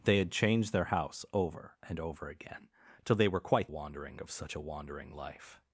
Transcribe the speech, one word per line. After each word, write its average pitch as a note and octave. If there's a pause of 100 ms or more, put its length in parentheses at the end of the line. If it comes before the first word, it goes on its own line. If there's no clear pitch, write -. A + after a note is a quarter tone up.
They G2+
had F#2
changed A2
their F2+
house D#2+
over E2
and F2
over D#2+
again, - (360)
till A#2+
they G#2+
were F#2
quite G#2+
wandering D2
of -
such -
a D2+
wandering D2
life. D2+ (120)